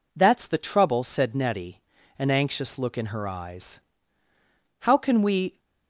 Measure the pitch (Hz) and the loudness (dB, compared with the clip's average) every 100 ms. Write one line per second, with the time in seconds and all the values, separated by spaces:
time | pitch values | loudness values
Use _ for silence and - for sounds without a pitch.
0 | _ 147 190 240 - 160 - 208 185 120 | _ 4 4 4 -2 -4 0 2 4 2
1 | 127 - 127 131 127 101 87 - _ _ | -2 -2 -2 0 -2 -4 -8 -14 _ _
2 | _ - 139 135 143 - 135 - 123 120 | _ -4 0 2 0 -4 -8 -4 -4 -4
3 | 110 107 101 92 87 90 - - _ _ | -6 -6 -6 -8 -10 -14 -18 -20 _ _
4 | _ _ _ _ _ _ _ _ - 262 | _ _ _ _ _ _ _ _ 2 2
5 | 277 233 202 190 185 _ _ _ | 4 2 2 0 -2 _ _ _